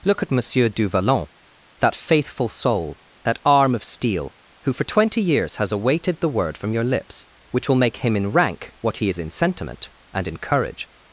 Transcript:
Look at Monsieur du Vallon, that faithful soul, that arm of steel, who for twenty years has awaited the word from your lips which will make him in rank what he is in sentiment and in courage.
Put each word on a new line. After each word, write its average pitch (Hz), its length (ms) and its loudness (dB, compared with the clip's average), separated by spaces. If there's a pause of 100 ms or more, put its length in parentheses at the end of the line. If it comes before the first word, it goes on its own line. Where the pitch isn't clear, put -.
Look 196 200 0
at - 80 -4
Monsieur 127 360 2
du 107 220 0
Vallon, 98 380 0 (520)
that 117 140 4
faithful 143 560 0
soul, 87 480 0 (240)
that 117 240 0
arm 139 300 6
of 110 80 -4
steel, 87 500 -2 (300)
who 131 100 0
for 147 100 -4
twenty 220 380 2
years 131 360 0
has 104 140 -2
awaited 131 500 0
the 165 80 0
word 92 280 -2
from 107 160 -4
your 113 100 0
lips - 440 -4 (240)
which - 180 -2
will 135 60 4
make 123 220 2
him 117 180 0
in 101 160 0
rank 131 500 -2
what 113 160 -2
he 104 120 0
is 87 120 0
in 82 100 -6
sentiment - 600 -4 (220)
and 95 160 -4
in 80 80 -8
courage. - 520 -4 (240)